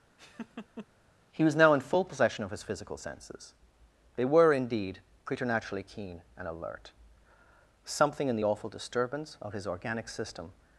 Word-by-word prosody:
He 160 Hz, -, 0 dB
was 155 Hz, -1 st, +4 dB
now 160 Hz, -1 st, +9 dB
in 140 Hz, -, +4 dB
full 180 Hz, +8 st, +1 dB
possession 185 Hz, -, 0 dB
of -, -, -9 dB
his -, -, -9 dB
physical -, -, -9 dB
senses. -, -, -14 dB, 0.6 s
They 120 Hz, -, 0 dB
were, 160 Hz, +3 st, +8 dB
indeed, 115 Hz, -8 st, -3 dB, 0.2 s
preternaturally 115 Hz, -7 st, -3 dB
keen 95 Hz, -3 st, -14 dB, 0.2 s
and -, -, -10 dB
alert. 80 Hz, 0 st, -11 dB, 0.9 s
Something 145 Hz, -2 st, +1 dB
in 120 Hz, -, 0 dB
the 105 Hz, -1 st, -1 dB
awful 105 Hz, +1 st, -1 dB
disturbance 125 Hz, +8 st, -5 dB
of 105 Hz, -, -11 dB
his 105 Hz, -4 st, -8 dB
organic 110 Hz, +5 st, -5 dB
system -, -, -10 dB
120 Hz, 145 wpm, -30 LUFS, 105-145 Hz, 0.9 s, now